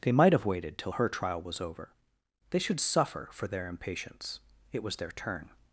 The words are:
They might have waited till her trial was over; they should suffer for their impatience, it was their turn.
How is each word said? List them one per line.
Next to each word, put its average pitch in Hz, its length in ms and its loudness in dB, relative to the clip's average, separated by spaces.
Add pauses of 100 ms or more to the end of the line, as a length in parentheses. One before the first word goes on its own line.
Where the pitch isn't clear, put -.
They 127 100 2
might 160 220 10
have 107 140 4
waited 87 300 -2
till - 160 -6
her 120 180 2
trial 87 320 -2
was 87 200 -8
over; 85 320 -8 (580)
they 180 100 2
should 180 180 0
suffer - 540 0
for 104 160 -6
their 92 180 -4
impatience, - 720 -8 (320)
it 117 100 -4
was 107 140 -4
their 82 160 -6
turn. - 400 -8 (220)